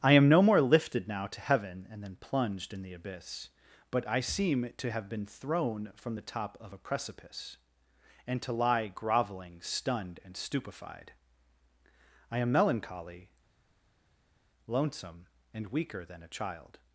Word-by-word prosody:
I 135 Hz, +1 st, +9 dB
am 140 Hz, 0 st, +11 dB
no 160 Hz, +5 st, +10 dB
more 205 Hz, -2 st, +8 dB
lifted 140 Hz, -4 st, +4 dB
now 100 Hz, -2 st, -4 dB
to -, -, -11 dB
Heaven, 100 Hz, -9 st, 0 dB
and 105 Hz, -2 st, -12 dB
then 95 Hz, -2 st, -12 dB
plunged 110 Hz, -9 st, -3 dB
in 95 Hz, -, -8 dB
the 95 Hz, -1 st, -12 dB
abyss; 90 Hz, 0 st, -10 dB, 0.4 s
but 125 Hz, -2 st, -1 dB
I 120 Hz, +4 st, +1 dB
seem 130 Hz, -3 st, 0 dB
to 125 Hz, -2 st, -4 dB
have 110 Hz, -3 st, -5 dB
been 105 Hz, -3 st, -5 dB
thrown 110 Hz, -, -3 dB
from 120 Hz, -2 st, -8 dB
the 110 Hz, -, -8 dB
top -, -, -7 dB
of -, -, -16 dB
a -, -, -15 dB
precipice, -, -, -7 dB, 0.7 s
and 125 Hz, 0 st, -3 dB
to 125 Hz, -, -4 dB
lie 115 Hz, -3 st, +2 dB
groveling, 95 Hz, -6 st, -1 dB
stunned, 105 Hz, -8 st, -3 dB
and 90 Hz, -1 st, -17 dB
stupefied. -, -, -7 dB, 1.2 s
I 120 Hz, +1 st, -1 dB
am 120 Hz, 0 st, +1 dB
melancholy, 90 Hz, -6 st, 0 dB, 1.4 s
lonesome, 110 Hz, -, -3 dB, 0.3 s
and 110 Hz, -1 st, -9 dB
weaker 150 Hz, -, -4 dB
than 85 Hz, -2 st, -16 dB
a 80 Hz, -, -19 dB
child. -, -, -8 dB
110 Hz, 150 wpm, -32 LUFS, 95-125 Hz, 1.4 s, am